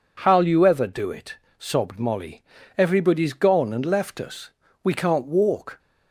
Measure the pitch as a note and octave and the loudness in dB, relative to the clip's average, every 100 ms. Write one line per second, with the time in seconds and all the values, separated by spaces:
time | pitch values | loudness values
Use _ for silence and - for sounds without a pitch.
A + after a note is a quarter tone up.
0 | _ - G3 F#3 F3 E3 F#3 C#3+ G#2+ G#2 | _ -2 4 4 4 4 4 2 -2 -4
1 | G2 - - - _ _ - C#3 F#2+ F2+ | -8 -8 -14 -20 _ _ -4 -2 -2 -6
2 | A#2+ G#2+ E2 D#2+ _ - - - F3+ F#3+ | -6 -4 -8 -18 _ -20 -10 -2 2 2
3 | F3+ E3 D#3+ C3 F#3+ F#3 A2+ A2+ D3 G3 | 2 2 -2 2 2 4 0 -4 -2 -2
4 | F#3 - - - - _ _ _ F#3+ - | -4 -10 -12 -14 -20 _ _ _ -4 -2
5 | F3 D#3 C3 F3 G#3 C#3+ - - _ _ | 0 0 0 0 0 -2 -10 -20 _ _
6 | _ | _